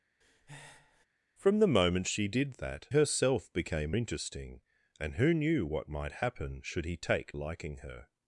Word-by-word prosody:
From 200 +2 +4
the 220 - +8
moment 90 - +4
she 105 -1 +1
did 130 +6 0
that 65 - -9
herself 135 -4 +3
became 75 -1 -3
interesting, 70 - -5 0.4
and 75 -1 -5
who 145 +9 +4
knew 155 - +2
what 75 -1 -4
might 75 -1 -6
happen 70 -1 -5
should - - -5
he 85 0 -5
take - - -1
liking 75 -1 -8
HER? 60 0 -15
90 Hz, 145 wpm, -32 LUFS, -, 0.4 s, the